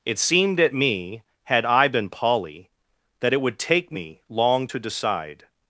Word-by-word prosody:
It 115 -2 -3
seemed 185 - +3
at 165 - +4
me, 110 -6 -2 0.2
had 115 0 +1
I 130 +4 +5
been 115 -8 -3
Polly, 115 -10 -3 0.5
that 125 +1 0
it 140 - +2
would 125 -3 -3
take 175 +1 0
me 80 - -12
long 125 +3 +1
to 130 - -7
decide. 80 - -5
120 Hz, 170 wpm, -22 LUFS, 110-140 Hz, 0.5 s, I